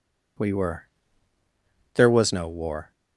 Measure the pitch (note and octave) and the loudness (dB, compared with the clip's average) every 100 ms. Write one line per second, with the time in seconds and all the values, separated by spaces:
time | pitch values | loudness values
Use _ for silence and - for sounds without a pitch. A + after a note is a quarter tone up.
0 | _ _ _ - G#2 G2 F2+ E2 _ _ | _ _ _ -8 -6 -4 -6 -6 _ _
1 | _ _ _ _ _ _ _ _ _ - | _ _ _ _ _ _ _ _ _ 4
2 | A#2+ A#2 G#2 F#2 E2 E2+ D#2+ D#2 - _ | 6 6 2 -2 -8 -8 -8 -8 -12 _
3 | _ | _